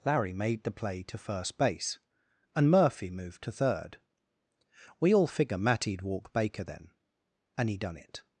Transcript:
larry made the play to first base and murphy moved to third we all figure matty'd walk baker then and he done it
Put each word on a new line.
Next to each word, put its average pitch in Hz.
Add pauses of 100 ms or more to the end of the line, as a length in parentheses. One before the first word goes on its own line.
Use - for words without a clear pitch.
larry 123
made 110
the 110
play 95
to -
first 95
base 110 (560)
and 147
murphy 160
moved 90
to 117
third 113 (1000)
we 180
all 190
figure 131
matty'd 104
walk 95
baker 107
then 80 (680)
and 120
he 101
done 92
it - (160)